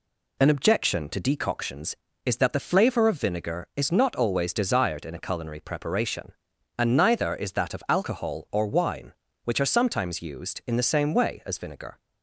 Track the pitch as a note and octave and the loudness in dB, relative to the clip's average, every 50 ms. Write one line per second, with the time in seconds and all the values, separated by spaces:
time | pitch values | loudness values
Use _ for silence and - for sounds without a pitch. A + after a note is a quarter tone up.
0 | _ _ _ _ _ _ _ _ C3+ D3 D3 C#3 - G#3+ A3 - - - - E2+ | _ _ _ _ _ _ _ _ 4 4 4 6 4 4 4 4 2 0 0 0
1 | D2+ D2+ - G2 E2+ B2+ D3 - - - - - - - - C#2+ D#2 - - _ | -2 -2 -6 -2 0 0 0 0 -2 -4 -4 -4 -6 -8 -8 -8 -8 -10 -10 _
2 | _ _ _ _ _ B2+ A2+ - C3+ B2 - C#3 - - F3+ F#3+ A3 B3+ - A#3+ | _ _ _ _ _ -4 2 2 2 2 2 -2 -2 2 4 6 6 6 4 4
3 | A3 A3 F#3+ C#3 - G2 F2 F2 E2+ F2 E2 F2 - _ _ - C#3 - E3 G3+ | 2 2 2 2 -2 -2 -2 -2 -4 -4 -6 -6 -8 _ _ -4 -2 2 2 2
4 | C4 C4+ - C3 B2 G#2 F#2 F2+ F2 F#2 - - G2+ F#2 B2 B2+ B2+ F#2+ D#2 D2+ | 2 2 2 0 0 2 2 0 0 0 0 -2 0 2 2 2 2 2 -2 -4
5 | - D#2+ E2+ E2 - - F#2 E2 D#2+ D#2 D2+ D#2 _ - F2 E2 - E2 F2+ G2+ | -6 -8 -10 -8 -4 -4 -4 -4 -4 -6 -8 -10 _ -8 -8 -6 -4 -2 0 0
6 | A#2+ - - F2 - - - _ _ _ _ _ _ _ _ - A#2+ A#2 A#2+ C#3+ | -2 -2 -4 -8 -10 -12 -20 _ _ _ _ _ _ _ _ 0 2 4 4 4
7 | F3+ G#3+ A#3+ - F#2+ E2 F2 - G2+ G2 - G2+ F2 F2 - F2 - - D3 F#3+ | 4 4 2 0 0 -2 -2 -4 -4 -4 -2 -4 -4 -4 -6 -8 -2 -2 -2 0
8 | F#3+ - G#2+ - - D#2+ C#2+ D#2 - _ - G#2 A2 G#2 A2+ E3+ F3 A#2+ E2+ C2+ | 0 -4 -6 -4 -4 -6 -6 -6 -8 _ 0 0 0 2 0 0 0 0 -4 -6
9 | - - _ _ _ _ _ _ _ A#2+ A#2+ - C#3 - - A#3 B3+ A#3+ - A2+ | -10 -16 _ _ _ _ _ _ _ -4 0 0 0 2 4 2 2 2 0 -2
10 | F#2+ F2+ E2+ - F2 D#2 C#2 B1+ - - - - _ - A#2 A#2+ B2 - - D3 | -2 -2 -4 -6 -8 -8 -8 -8 -8 -10 -10 -10 _ -2 0 0 0 2 2 2
11 | D3 D3 D#3+ A#3+ A#3 - - - - - - - - D#2+ D2 - - - - _ | 2 2 2 2 0 0 -2 -6 -8 -8 -6 -6 -8 -10 -10 -10 -12 -14 -14 _
12 | _ _ _ _ | _ _ _ _